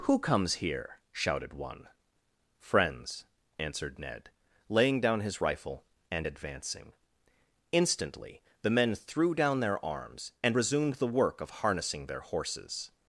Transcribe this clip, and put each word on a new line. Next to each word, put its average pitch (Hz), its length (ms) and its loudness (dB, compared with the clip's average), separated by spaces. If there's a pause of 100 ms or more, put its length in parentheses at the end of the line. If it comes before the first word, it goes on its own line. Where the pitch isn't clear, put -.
"Who 277 120 6
comes 107 380 2
here?" 69 440 -4 (120)
shouted 69 420 -2
one. 69 340 -10 (680)
"Friends," 80 680 2 (340)
answered 73 400 -6
Ned, 65 320 -12 (360)
laying 127 320 4
down 113 200 2
his 104 240 -4
rifle 73 420 -2 (260)
and 82 160 -4
advancing. 73 720 -10 (800)
Instantly 92 720 0 (180)
the 107 80 2
men 117 260 4
threw 165 380 0
down 143 280 2
their 101 220 0
arms 69 500 -8 (100)
and 117 120 4
resumed 139 420 2
the 131 120 0
work 117 320 2
of - 220 -10
harnessing 82 460 0
their 67 120 -6
horses. - 720 -6 (220)